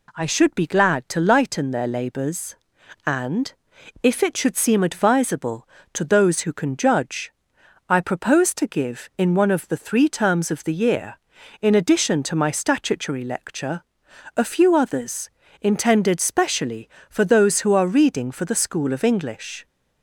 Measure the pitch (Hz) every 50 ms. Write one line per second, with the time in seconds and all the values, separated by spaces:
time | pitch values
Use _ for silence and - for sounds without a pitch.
0 | _ - _ - 165 151 - - 226 - _ - 165 - - 196 196 190 160 131
1 | - _ - 170 165 190 233 277 254 - - - 143 135 131 120 123 120 120 123
2 | 123 127 - 135 135 143 170 - - - - _ _ _ _ _ _ - - _
3 | _ 151 139 131 127 123 156 233 269 - _ _ _ _ _ - - - _ -
4 | - 254 240 - 403 349 - - - 254 - - - 247 220 202 180 170 - -
5 | - 208 247 269 254 - 190 143 - 123 113 113 _ _ _ - _ _ _ -
6 | - 139 208 208 202 180 165 - - 170 - - - 143 131 - - 269 247 160
7 | 123 _ - - - - _ _ _ _ _ _ _ _ _ _ _ _ 180 180
8 | 180 - 196 175 - 208 277 339 359 359 - - 302 226 - - 135 123 120 -
9 | - - _ - 185 180 175 190 202 202 190 165 - _ 160 147 - - - 233
10 | 285 311 - - 226 196 180 170 165 - 165 - - 165 160 170 220 240 185 110
11 | 85 107 - _ _ _ _ - - - - _ - 214 208 208 180 - 330 330
12 | - - 190 147 135 - 165 160 151 151 147 - - - 277 247 - - 226 -
13 | - - 143 127 123 123 120 - _ - _ - 143 135 165 175 _ _ _ _
14 | _ _ - - - - _ - 233 - - - 339 370 339 311 262 - - 262
15 | 240 247 - - - - _ _ _ _ _ _ - 202 208 - - 233 226 214
16 | 185 196 180 - - - _ 359 370 - - - 151 120 113 110 110 _ _ -
17 | - _ - - 214 175 233 220 202 202 196 - - 214 202 196 185 180 196 285
18 | 311 277 - 135 123 127 - - 180 175 233 - - - - 165 143 135 135 131
19 | - 233 240 202 151 123 107 - - - - - - _ _ _ _ _ _ _